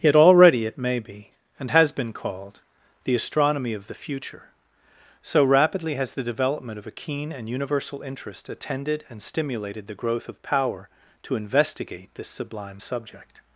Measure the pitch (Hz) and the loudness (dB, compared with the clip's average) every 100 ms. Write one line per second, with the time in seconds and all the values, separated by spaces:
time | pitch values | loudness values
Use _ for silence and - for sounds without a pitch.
0 | 156 151 165 180 180 127 110 - 127 123 | 6 8 10 10 8 8 -4 -4 -2 -2
1 | 110 104 - _ _ _ 131 151 156 - | -6 -18 -20 _ _ _ 2 4 4 0
2 | 117 107 107 95 98 - _ _ _ _ | -6 -6 -8 -8 -12 -18 _ _ _ _
3 | - 120 - 151 147 147 123 107 98 113 | -2 0 0 0 2 0 -4 -6 -8 -14
4 | - 135 - - - _ _ _ _ _ | -8 -10 -10 -16 -20 _ _ _ _ _
5 | _ _ - 160 135 135 156 185 160 135 | _ _ 0 2 6 6 4 0 -6 -4
6 | 131 - 120 113 131 151 123 104 104 - | -4 -4 -6 -2 -2 -2 -8 -10 -12 -12
7 | - 143 151 143 113 127 139 143 - 139 | -8 -6 -8 -8 -6 -6 -2 -2 -4 -10
8 | 143 135 107 98 - 117 - 135 143 151 | -10 -10 -10 -12 -12 -10 -6 -6 -4 -4
9 | - 107 - - 151 117 101 104 101 101 | -6 -8 -4 -4 -2 -4 -6 -8 -12 -6
10 | 117 117 - 107 - 139 131 95 98 _ | -2 -2 -4 -14 -2 0 0 -4 -12 _
11 | _ _ - 117 104 131 151 - 120 92 | _ _ -6 -4 2 2 2 -2 -10 -10
12 | 92 - 107 - 110 107 101 98 - 123 | -14 -10 -8 -6 -8 -10 -12 -10 -6 -6
13 | 113 - - - _ | -8 -20 -20 -20 _